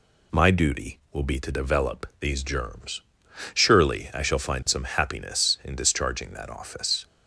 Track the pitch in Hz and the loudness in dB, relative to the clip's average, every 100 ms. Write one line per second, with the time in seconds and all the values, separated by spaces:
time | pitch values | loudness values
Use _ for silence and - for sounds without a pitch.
0 | _ _ _ 80 87 90 78 67 - - | _ _ _ 4 6 6 2 0 -8 -14
1 | _ 71 67 65 - 67 67 73 65 - | _ -4 -2 -2 -4 -4 0 0 0 -4
2 | - _ 73 67 67 67 57 - - - | -14 _ -4 -4 -4 -4 -6 -12 -12 -12
3 | _ _ _ - - - - 104 73 55 | _ _ _ -16 -8 0 8 8 8 2
4 | - 64 67 69 - 65 - 71 64 - | -8 -6 -2 -2 -2 -2 0 -2 -2 -2
5 | 71 53 50 - - - - 67 64 - | -2 -4 -6 -2 0 -2 -6 -2 0 0
6 | 65 60 - - - 55 - - - - | -2 -4 -10 -14 -12 -12 -14 -8 -4 -4
7 | - _ | -6 _